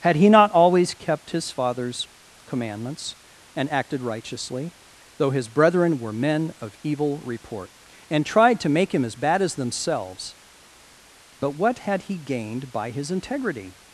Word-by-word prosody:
Had 175 0 +4
he 200 +7 +7
not 210 -1 +10
always 175 0 +6
kept 155 -2 -4
his 165 -2 -3
father's 125 -1 -3 0.4
commandments 120 +5 -7 0.4
and 135 +3 -3
acted 140 -1 -2
righteously, 125 +6 -7 0.4
though 150 -3 +2
his 130 -4 -2
brethren 160 +3 +4
were 110 -2 -8
men 155 +7 -1
of 105 -3 -12
evil 150 -1 -2
report, 120 -5 -10 0.4
and 150 -2 +1
tried 225 +5 +6
to 160 - 0
make 175 +6 +2
him 135 - +2
as 110 -3 -7
bad 170 +6 +1
as 180 -4 0
themselves? 100 -7 -4 1.0
But 140 +1 -2
what 225 - 0
had 195 -3 -3
he 195 -2 -7
gained 130 -3 -7
by 115 0 -5
his 140 +6 -6
integrity? 185 - -5
145 Hz, 155 wpm, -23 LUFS, 125-175 Hz, 1.0 s, not